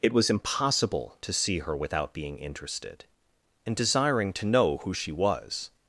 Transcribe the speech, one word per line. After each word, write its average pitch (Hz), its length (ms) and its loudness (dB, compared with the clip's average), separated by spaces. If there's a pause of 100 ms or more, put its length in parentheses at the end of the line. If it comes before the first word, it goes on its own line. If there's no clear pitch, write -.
It 113 120 4
was 117 160 6
impossible 107 920 0
to - 100 -8
see 95 280 0
her 80 160 -4
without 73 380 -2
being 71 260 -8
interested, - 640 -10 (600)
and 113 100 -2
desiring 120 580 2
to - 120 -6
know 107 320 4
who - 160 -4
she - 200 -6
was. 76 580 -2 (200)